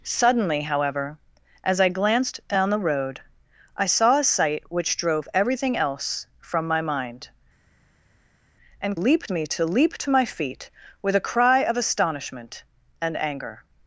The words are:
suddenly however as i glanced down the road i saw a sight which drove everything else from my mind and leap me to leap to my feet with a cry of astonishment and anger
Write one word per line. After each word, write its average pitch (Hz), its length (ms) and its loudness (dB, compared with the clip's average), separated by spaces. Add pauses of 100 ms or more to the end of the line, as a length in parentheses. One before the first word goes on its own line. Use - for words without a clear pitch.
suddenly 214 580 2
however 143 580 -2 (440)
as 185 160 0
i 190 100 6
glanced 208 580 0
down 196 240 2
the 208 80 0
road 139 420 -2 (560)
i 196 80 0
saw 233 320 4
a 294 60 2
sight 156 480 0
which 175 260 -2
drove 156 340 -2
everything 247 460 0
else - 480 -4 (140)
from 160 280 -4
my 160 140 0
mind 131 480 -6 (1500)
and 202 160 -2
leap 254 340 2
me 165 180 0
to - 180 -2
leap 247 320 2
to - 140 -4
my 262 140 4
feet - 460 -8 (320)
with 196 140 2
a 190 40 4
cry 247 440 4
of 226 120 0
astonishment 147 880 -4 (380)
and 165 160 -2
anger 127 480 -6 (220)